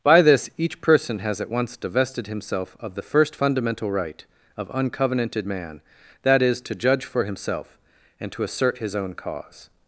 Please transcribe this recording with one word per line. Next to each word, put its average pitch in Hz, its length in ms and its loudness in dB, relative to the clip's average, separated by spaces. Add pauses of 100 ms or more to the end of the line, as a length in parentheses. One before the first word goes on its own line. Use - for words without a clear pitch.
By 165 180 8
this 147 360 6
each 165 240 -4
person 143 380 4
has 104 200 -2
at 104 120 -4
once 120 280 -2
divested 110 500 -2
himself 101 520 -6
of 95 160 -10
the 101 80 -6
first 151 320 2
fundamental 117 580 -2
right 90 340 -4 (320)
of 98 140 -8
uncovenanted 123 760 -2
man, 87 380 -8 (400)
that 131 200 4
is, 123 200 2
to - 120 -8
judge 127 300 0
for 120 200 -2
himself, 98 540 -6 (420)
and 101 120 -8
to - 100 -6
assert 123 360 -2
his 104 180 -6
own 95 180 -4
cause. - 560 -10 (180)